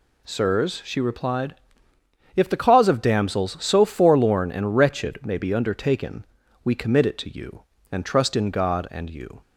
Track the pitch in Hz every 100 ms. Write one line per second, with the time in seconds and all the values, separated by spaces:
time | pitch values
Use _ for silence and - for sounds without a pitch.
0 | _ _ - - 101 98 165 - - 139
1 | 123 - 131 127 139 - _ _ _ _
2 | _ _ _ - 185 - - 254 202 127
3 | 120 107 101 104 95 - - 196 208 -
4 | 175 147 117 101 90 90 104 110 143 -
5 | 85 - - 90 92 107 110 98 139 139
6 | - - - _ _ _ 123 117 110 131
7 | 127 - - 64 60 - _ _ _ 95
8 | 87 135 131 120 104 98 92 87 - -
9 | 82 78 58 - _